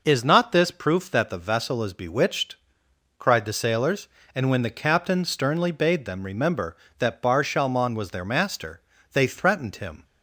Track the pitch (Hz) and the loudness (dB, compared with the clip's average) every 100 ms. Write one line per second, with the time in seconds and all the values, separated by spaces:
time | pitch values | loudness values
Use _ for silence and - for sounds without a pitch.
0 | - 131 127 208 240 175 175 - 147 180 | 2 2 6 4 6 2 2 0 0 0
1 | - 123 107 90 85 113 - 123 107 90 | 2 0 0 -4 -2 -2 0 -4 -4 -6
2 | 87 101 185 - - - _ _ _ _ | -6 0 0 0 -8 -10 _ _ _ _
3 | _ _ - 117 107 - 117 113 139 202 | _ _ 2 2 2 -2 0 0 0 -4
4 | - _ _ 131 131 127 117 - 151 170 | -10 _ _ -2 0 2 0 -2 0 2
5 | 170 180 175 - 139 165 175 156 151 175 | 2 -2 -2 -2 -2 0 -2 0 0 0
6 | 104 92 95 98 156 147 82 - _ _ | -4 -8 -6 -2 -2 0 -6 -10 _ _
7 | 120 - 123 131 143 160 135 127 123 110 | -4 0 2 2 2 0 0 0 0 -2
8 | 95 92 92 135 196 - 80 82 _ _ | -6 -6 -2 -2 -2 -6 -12 -14 _ _
9 | _ 139 131 - 180 202 113 - 95 78 | _ 0 0 2 0 2 -6 -10 -12 -12
10 | _ _ | _ _